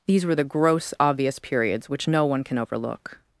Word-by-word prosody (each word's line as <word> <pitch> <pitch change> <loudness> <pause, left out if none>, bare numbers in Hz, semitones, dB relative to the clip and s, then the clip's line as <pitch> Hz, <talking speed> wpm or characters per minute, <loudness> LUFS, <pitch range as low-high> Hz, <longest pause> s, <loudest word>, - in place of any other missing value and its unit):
These 195 -2 +3
were 165 -1 +2
the 150 - +2
gross 160 +3 +1
obvious 140 -2 +2
periods 115 -3 -2
which 140 +2 -4
no 155 -1 +3
one 135 -2 0
can 130 -1 -4
overlook. 115 -2 -6
145 Hz, 195 wpm, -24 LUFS, 135-160 Hz, -, These